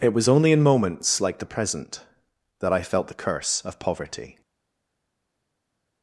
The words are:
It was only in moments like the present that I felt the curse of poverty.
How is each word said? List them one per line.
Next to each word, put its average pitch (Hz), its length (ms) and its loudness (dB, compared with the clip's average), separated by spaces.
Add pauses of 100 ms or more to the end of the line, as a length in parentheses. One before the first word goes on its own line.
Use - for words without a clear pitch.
It 117 140 2
was 113 120 2
only 156 240 6
in 151 120 4
moments 120 580 2
like 92 160 -2
the - 80 -8
present - 580 -6 (560)
that 92 120 0
I 90 100 2
felt 87 260 -2
the - 60 -16
curse - 520 -6
of - 140 -12
poverty. - 580 -8 (1600)